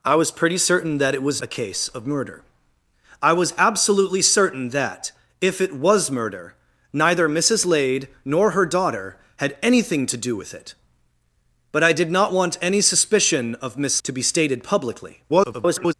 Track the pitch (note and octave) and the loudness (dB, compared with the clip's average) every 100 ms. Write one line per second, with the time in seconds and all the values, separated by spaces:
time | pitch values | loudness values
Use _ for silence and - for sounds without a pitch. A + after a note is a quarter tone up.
0 | C3 D#3 D#3 - E3 F3+ - F3+ D#3+ D3 | 2 2 2 0 0 2 2 2 0 0
1 | C3+ C3+ C#3 C#3 B2 - G#2+ F2+ - B2+ | 0 0 -2 -4 -8 -8 -8 -6 -8 -8
2 | A2+ D3 G#2 E2+ _ _ _ _ _ _ | -6 -6 -6 -12 _ _ _ _ _ _
3 | _ - C#3+ E3+ E3 - G3 G#3 - G3 | _ 0 2 2 0 2 0 2 2 2
4 | F#3+ F#3+ - - F#3 C3 B2 C#3+ A#2+ F2+ | 2 2 2 2 2 -2 -6 -4 -4 -6
5 | - _ _ _ F#3 F#3 F#3 C#3+ D#3+ G#3 | -14 _ _ _ -2 0 -4 0 2 2
6 | C#3 C3 A2 F#2+ F2 _ _ _ _ C#3+ | 2 -4 -4 -8 -16 _ _ _ _ 0
7 | D#3+ F3 E3 D3+ D#3 A3 F3+ D#3 C3 C3+ | 2 4 2 0 0 0 2 2 2 -2
8 | C3+ _ C3+ D#3 G#3 F3 F3 F3+ F3+ A2 | -6 _ -2 2 2 2 0 0 -2 -4
9 | F#2+ - _ - D#3+ - A#3 B3 G3+ D#3 | -10 -18 _ -6 -6 -2 2 2 2 -2
10 | B2 B2 B2 G#2+ D2+ E2 - - _ _ | -2 -4 -6 -6 -8 -16 -20 -20 _ _
11 | _ _ _ _ _ _ _ D3+ E3 D#3 | _ _ _ _ _ _ _ 2 2 2
12 | E3+ F3+ G#3 F#3 F3+ - F3 G3+ F#3+ F#3 | 2 2 2 2 0 -2 -2 0 2 0
13 | - G#3+ - D3 A#2 A#2 C3 A#2 C#3+ - | 2 2 2 0 -2 -6 -10 -6 -4 -4
14 | - C3 A#2+ E3+ D3+ B2 - G3+ B2+ - | -4 -4 -2 0 0 -2 -2 -2 -2 -10
15 | E2+ - _ E3+ G3+ A2+ E3+ - E3+ | -16 -20 _ 4 4 0 0 0 -2